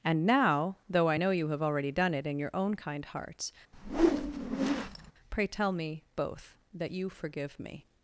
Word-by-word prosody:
"And 160 0 +3
now, 195 - +5
though 175 -3 +5
I 155 -1 +3
know 185 +4 +3
you 165 -4 +1
have 150 0 -2
already 145 -2 +1
done 180 +3 +3
it 135 - -2
in 145 -1 -3
your 145 0 -4
own 195 +2 +1
kind 145 -5 -7
hearts, - - -7 1.8
pray 210 -3 +1
tell 200 0 0
me, 160 -3 -5
both, - - -6 0.2
that 170 -3 -5
you 185 +1 -4
forgive 150 -6 -7
me! - - -12
165 Hz, 170 wpm, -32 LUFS, 150-190 Hz, 1.8 s, now